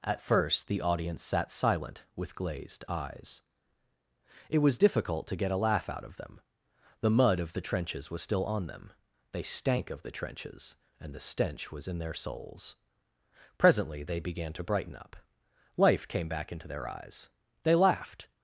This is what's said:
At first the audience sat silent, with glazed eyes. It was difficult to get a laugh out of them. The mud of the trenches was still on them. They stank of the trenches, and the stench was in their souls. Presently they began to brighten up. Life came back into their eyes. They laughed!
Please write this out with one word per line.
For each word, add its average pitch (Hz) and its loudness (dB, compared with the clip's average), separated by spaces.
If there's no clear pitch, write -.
At - -2
first 87 2
the 101 0
audience 85 0
sat - 0
silent, 87 0
with 87 -6
glazed - -6
eyes. - -6
It 156 4
was 143 6
difficult 104 4
to 92 -2
get 95 0
a 95 2
laugh 107 2
out - -6
of - -14
them. - -14
The 110 6
mud 110 6
of 85 -2
the 92 -4
trenches 85 -4
was 85 -4
still 95 0
on 104 -2
them. - -12
They 90 -4
stank - 0
of 73 -8
the - -8
trenches, - -10
and 76 -10
the 67 -10
stench - -2
was 73 -6
in 87 -4
their 82 -4
souls. - -8
Presently 80 6
they 85 -2
began 82 -4
to 87 -6
brighten 101 -2
up. - -16
Life 175 4
came 82 -2
back 78 -4
into - -10
their 71 -6
eyes. - -10
They 165 6
laughed! - 2